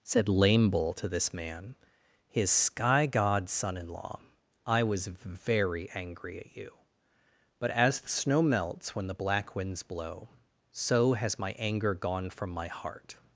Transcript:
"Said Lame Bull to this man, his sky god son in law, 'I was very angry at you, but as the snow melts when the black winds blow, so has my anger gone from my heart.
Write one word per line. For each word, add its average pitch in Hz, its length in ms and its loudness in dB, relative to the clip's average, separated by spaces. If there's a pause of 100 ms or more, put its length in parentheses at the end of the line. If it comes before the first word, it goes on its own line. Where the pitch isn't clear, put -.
"Said 107 240 2
Lame 101 420 8
Bull 82 240 0
to - 140 -6
this 87 240 -2
man, 85 440 -10 (520)
his 101 220 0
sky 131 560 2
god 101 440 2
son 92 280 -4
in 85 100 -8
law, 85 320 -10 (460)
'I 117 160 2
was 104 240 0
very 92 880 -2
angry 90 480 -10
at - 180 -16
you, 101 160 -12 (840)
but 120 100 -2
as 123 320 4
the - 80 -16
snow 143 320 2
melts 110 540 0
when 98 100 -2
the 92 80 -6
black 98 420 -2
winds 95 280 -4
blow, 82 460 -8 (420)
so 123 420 2
has 110 240 -2
my 98 220 -4
anger 107 340 0
gone 92 380 -2
from 98 180 -8
my 85 180 -6
heart. - 500 -10 (180)